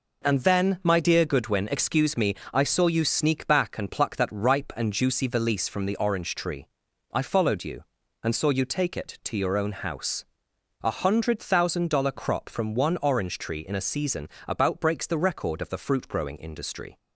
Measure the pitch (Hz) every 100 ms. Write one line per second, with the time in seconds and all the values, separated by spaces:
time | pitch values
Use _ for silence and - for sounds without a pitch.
0 | _ _ 143 139 156 185 190 185 170 170
1 | 160 170 156 135 110 98 104 - - 160
2 | 151 - 101 98 - 127 143 - 175 165
3 | 156 - 151 156 - 147 113 - 101 -
4 | 143 - 120 104 113 139 - - 113 101
5 | 131 - 127 120 113 104 - 101 98 -
6 | 104 95 85 - 87 71 - _ _ _
7 | _ 123 135 196 160 104 80 62 - _
8 | _ _ 117 117 151 131 127 - 180 -
9 | - - - 107 95 101 101 98 92 69
10 | - - - _ _ _ _ _ 113 -
11 | 185 226 233 233 - 180 175 175 170 147
12 | 135 - - 98 - - 110 110 147 175
13 | 147 127 92 - - 78 80 98 - 147
14 | 147 78 73 - - 85 143 - 160 165
15 | - 156 180 - 90 78 85 92 - 135
16 | - 90 71 71 80 76 73 - 50 -
17 | _